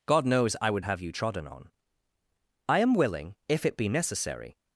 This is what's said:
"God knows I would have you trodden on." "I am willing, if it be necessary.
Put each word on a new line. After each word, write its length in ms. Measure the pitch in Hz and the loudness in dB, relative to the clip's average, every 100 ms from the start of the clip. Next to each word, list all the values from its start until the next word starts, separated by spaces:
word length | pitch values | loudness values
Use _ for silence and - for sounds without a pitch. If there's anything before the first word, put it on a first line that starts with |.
"God 200 | - 156 | 4 2
knows 300 | 131 127 117 - | 4 2 2 2
I 80 | 110 | 0
would 140 | 101 | 0
have 180 | 92 95 | -2 -4
you 100 | 87 | -4
trodden 360 | - 113 98 71 | -4 -4 -4 -10
on." 220 | 67 - _ _ _ _ _ _ _ _ _ - | -14 -20 _ _ _ _ _ _ _ _ _ 0
"I 100 | 160 | 2
am 140 | 240 | 4
willing, 420 | 233 127 80 78 - - | 4 2 0 -8 -14 -4
if 160 | 151 160 | 0 0
it 120 | - | 0
be 120 | 104 | 0
necessary. 680 | 139 - 101 - 62 58 _ _ | 0 -2 -4 -6 -8 -10 _ _